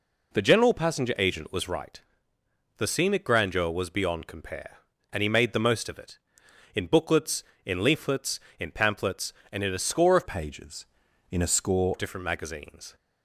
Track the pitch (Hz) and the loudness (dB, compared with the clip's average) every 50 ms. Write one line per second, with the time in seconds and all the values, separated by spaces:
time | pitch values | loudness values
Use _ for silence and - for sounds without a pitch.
0 | _ _ _ _ _ _ - 113 98 117 170 214 240 247 - - 160 165 156 - | _ _ _ _ _ _ -4 0 6 6 6 6 6 4 2 2 -2 -2 0 -2
1 | 131 117 - - 98 92 - 82 76 - - 92 - - 87 76 - - - - | -2 -2 0 0 0 0 0 -4 -10 -6 -6 -6 -4 -4 -6 -6 -8 -12 -18 -20
2 | _ _ _ _ _ _ _ _ _ _ _ _ _ _ _ _ 110 - - - | _ _ _ _ _ _ _ _ _ _ _ _ _ _ _ _ -4 -2 0 0
3 | 170 196 202 190 - - 120 113 104 95 87 92 87 82 82 90 92 87 - 104 | 0 0 0 -2 2 2 4 4 4 2 0 0 0 0 0 -2 -4 -4 -2 -2
4 | 95 87 85 82 80 - - 82 - - - - - - - - _ _ _ _ | 0 0 -2 -4 -8 -12 -16 -16 -12 -12 -12 -12 -12 -16 -20 -20 _ _ _ _
5 | _ _ - 101 104 104 110 113 120 107 - 113 110 120 117 107 - - - - | _ _ -2 -2 0 2 4 4 2 4 2 2 2 2 2 0 -4 -10 -12 -12
6 | - - - _ _ _ _ _ _ - _ - - _ _ 107 90 85 - 165 | -18 -20 -20 _ _ _ _ _ _ -20 _ -20 -20 _ _ -6 0 4 2 2
7 | - - 160 156 - - - - - _ _ _ _ - 92 90 98 131 156 - | 4 4 2 2 2 0 -6 -6 -6 _ _ _ _ -4 -2 2 2 2 2 2
8 | - - 135 131 - - - - - - _ _ 90 - _ - 110 107 104 - | 0 -4 -4 -4 -4 -6 -8 -8 -10 -20 _ _ -10 -10 _ 0 2 2 2 0
9 | - 98 90 - - - _ _ _ - - 101 101 98 92 92 - - - 160 | -4 -4 -4 -4 -10 -10 _ _ _ -10 -6 -4 -4 -4 -4 -2 -4 -4 0 2
10 | 170 180 185 175 - - - 85 78 76 71 - - 76 - - - _ _ _ | 4 4 4 4 2 -2 -6 -6 -6 -6 -10 -12 -18 -16 -16 -18 -18 _ _ _
11 | _ _ _ _ _ _ - 90 87 82 - - - - 92 92 92 92 - - | _ _ _ _ _ _ -2 -2 0 2 0 0 2 2 2 2 2 0 0 -4
12 | 104 - - 95 92 85 85 82 87 76 80 73 - - - - - - - _ | -6 -8 -8 -8 -4 -4 -4 -4 -6 -10 -10 -12 -12 -16 -20 -20 -20 -20 -20 _
13 | _ _ _ _ | _ _ _ _